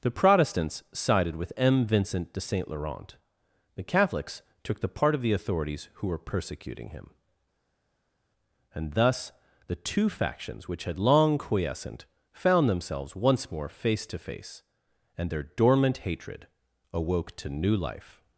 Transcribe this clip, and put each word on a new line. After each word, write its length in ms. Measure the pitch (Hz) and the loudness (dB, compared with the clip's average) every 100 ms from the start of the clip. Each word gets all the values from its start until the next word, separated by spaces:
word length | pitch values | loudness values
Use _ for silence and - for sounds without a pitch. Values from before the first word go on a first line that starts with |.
The 100 | 123 | -2
Protestants 680 | - 185 196 147 - 80 - _ | 4 6 6 4 2 -2 -6 _
sided 420 | - - 104 85 | -6 2 2 2
with 180 | 78 87 - | -2 -8 0
M. 280 | 131 135 | 4 4
Vincent 480 | 113 107 95 92 85 | 4 2 2 -2 -4
de 80 | - | -8
Saint 260 | - 95 - | -4 -4 -4
Laurent, 480 | 73 76 50 - - _ _ _ _ _ | -6 -6 -8 -14 -20 _ _ _ _ _
the 80 | - | -14
Catholics 580 | - 185 202 78 - - _ _ | -2 2 2 0 -6 -14 _ _
took 160 | - 107 | -6 -4
the 80 | 92 | -4
part 260 | - 151 | 2 2
of 80 | 147 | 2
the 100 | 120 | 0
authorities 580 | 101 - 87 76 73 - | 0 0 -2 -2 -6 -12
who 120 | - 98 | -8 -4
were 100 | 82 | -4
persecuting 720 | - 95 - 78 - - 55 | -4 -6 -6 -10 -10 -10 -12
him, 220 | 76 50 _ _ _ _ _ _ _ _ _ _ _ _ _ _ _ _ | -14 -16 _ _ _ _ _ _ _ _ _ _ _ _ _ _ _ _
and 220 | 85 78 | -6 -2
thus 380 | 78 123 127 - _ _ _ - | 2 2 2 -10 _ _ _ -8
the 100 | 90 | -6
two 320 | - - 214 | -2 0 0
factions 580 | - 78 - - 55 - | 0 -4 -4 -12 -12 -8
which 160 | 87 | -6
had 140 | - 82 | -6 0
long 400 | 110 151 156 147 | 4 6 6 0
quiescent 680 | - 104 80 67 - 57 - _ _ | 0 0 0 -4 -10 -14 -18 _ _
found 340 | - 180 180 139 | -2 2 4 4
themselves 480 | 90 - 71 69 92 | 2 -2 -8 -8 0
once 340 | 123 131 - | 2 2 -2
more 200 | 80 73 | -6 -8
face 360 | - 117 107 - | -2 0 0 -4
to 100 | 87 | -10
face, 440 | - 53 - - _ _ _ _ _ - | -10 -12 -14 -20 _ _ _ _ _ -6
and 120 | 87 | -4
their 140 | 78 | -4
dormant 560 | 73 - 113 135 135 127 | -6 2 4 6 2 0
hatred 480 | 98 82 - - - _ _ _ _ | -6 -6 -8 -14 -18 _ _ _ _
awoke 420 | 85 80 87 82 - | -4 0 -2 -2 -10
to 100 | 78 | -8
new 300 | 71 95 107 | -2 0 0
life. 440 | 73 - - _ _ | -2 -8 -18 _ _